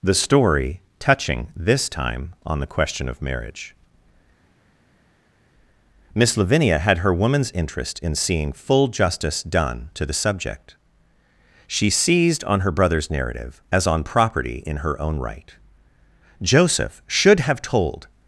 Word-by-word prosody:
The 95 0 +2
story 90 - +3 0.2
touching, - - +1
this - - +1
time, 65 +6 -6
on 80 -3 -5
the 70 - -4
question 65 - -3
of 65 +4 -10
marriage, 65 -4 -9 2.4
Miss 120 +2 +4
Lavinia 125 - +3
had 95 -4 +3
her 95 +1 +1
woman's 120 +7 +1
interest 85 -3 -6
in 85 -3 -4
seeing 75 -2 -1
full 135 - +2
justice 90 -8 -1
done - - -3
to - - -5
the - - -6
subject. 100 -4 -4 0.9
She 105 - 0
seized 170 - +3
on 100 -1 +1
her 95 -1 -1
brother's 80 -3 +1
narrative 65 -4 -7
as 95 +1 +2
on 80 -1 0
property 110 - -1
in 75 -1 -7
her 75 -4 -3
own 80 +1 -4
right. 65 -4 -9 0.9
"Joseph 145 - +3
should 200 -2 +6
have 145 -3 -1
told - - -2
90 Hz, 135 wpm, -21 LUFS, 70-115 Hz, 2.4 s, should